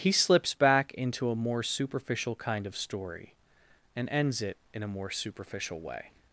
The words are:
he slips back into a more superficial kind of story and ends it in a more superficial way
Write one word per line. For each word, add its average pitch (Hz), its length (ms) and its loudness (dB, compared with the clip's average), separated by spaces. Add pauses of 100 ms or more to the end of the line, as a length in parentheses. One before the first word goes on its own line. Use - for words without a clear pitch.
he 190 100 4
slips - 440 6
back 135 400 4
into 127 340 0
a 113 60 0
more 117 260 0
superficial 127 720 -2
kind 107 320 -4
of 98 100 -8
story 92 600 -8 (600)
and 120 140 -4
ends 143 320 0
it 98 140 -4 (180)
in 110 80 -6
a 104 60 -4
more 98 240 -6
superficial 95 720 -8
way 64 320 -10 (200)